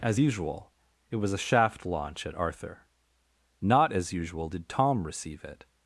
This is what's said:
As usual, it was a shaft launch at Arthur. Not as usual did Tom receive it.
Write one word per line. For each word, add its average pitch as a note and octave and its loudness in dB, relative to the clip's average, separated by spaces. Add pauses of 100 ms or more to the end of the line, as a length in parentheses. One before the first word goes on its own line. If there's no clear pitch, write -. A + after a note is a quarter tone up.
As A2+ 2
usual, G#2 0 (380)
it A#2 -4
was G2+ 0
a G2 0
shaft - 2
launch D#2+ -4
at - -10
Arthur. E2 -6 (720)
Not C3+ 4
as F#2 -2
usual E2 -6
did E2+ -8
Tom C3 2
receive D2+ -10
it. C#2+ -16 (200)